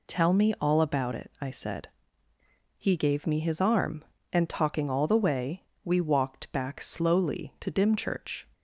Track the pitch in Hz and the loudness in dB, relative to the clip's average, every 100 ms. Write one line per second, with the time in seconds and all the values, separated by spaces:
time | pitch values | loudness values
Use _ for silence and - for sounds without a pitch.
0 | - - 170 190 214 214 147 156 156 143 | -6 0 2 4 2 2 2 4 2 0
1 | 123 - - _ 139 - 107 92 - _ | -2 -4 -10 _ -10 -8 -8 -8 -10 _
2 | _ _ _ _ _ _ _ _ 196 175 | _ _ _ _ _ _ _ _ 0 2
3 | 147 143 156 151 160 160 196 226 - 151 | 2 0 0 0 -2 0 2 2 0 -6
4 | - _ _ 175 170 - 151 - 147 135 | -16 _ _ 0 0 0 -2 0 -2 0
5 | 151 220 196 135 123 180 _ _ 175 180 | 2 2 2 0 -4 -8 _ _ -2 0
6 | 156 143 135 - - 139 131 - - - | 2 0 0 -6 -6 -4 -4 -6 -10 0
7 | 165 180 170 - - _ - 170 208 214 | 2 4 2 -4 -8 _ -4 0 2 2
8 | - - - - - _ | -2 -6 -8 -14 -14 _